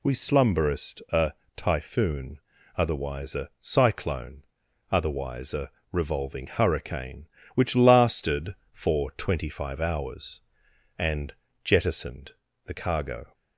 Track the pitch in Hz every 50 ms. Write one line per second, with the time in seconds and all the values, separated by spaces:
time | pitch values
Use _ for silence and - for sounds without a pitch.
0 | - 135 135 - - - 143 139 131 113 90 80 78 73 71 - - - - -
1 | - _ - 82 80 71 - _ _ _ _ - - 90 80 76 - - - 123
2 | 110 85 73 71 65 69 76 - _ _ _ _ _ _ _ - 87 80 80 69
3 | 69 69 69 69 69 67 - 73 69 - _ _ - - - 139 131 117 - -
4 | - 82 69 65 60 64 67 69 _ _ _ _ _ _ _ _ _ _ 98 90
5 | 78 78 69 67 67 64 62 62 65 - - 73 69 - _ _ _ _ - 87
6 | 80 71 76 71 69 67 - 67 65 - - - 117 95 80 71 - - 87 69
7 | 64 65 67 69 76 _ _ _ - - _ - 131 - - 127 123 123 123 123
8 | 120 117 - - - - 73 71 80 - - _ _ _ _ - - 87 78 73
9 | 69 65 _ - - - 90 78 80 73 - - 73 67 69 73 80 85 82 76
10 | 69 64 - - - - - - _ _ _ _ _ _ _ _ _ _ _ -
11 | 87 80 78 73 73 71 - _ _ _ _ _ _ - 101 87 - 85 78 -
12 | - 67 62 69 71 - - _ _ _ _ _ _ - 76 - - 92 82 78
13 | 73 69 60 58 65 - _ _ _ _ _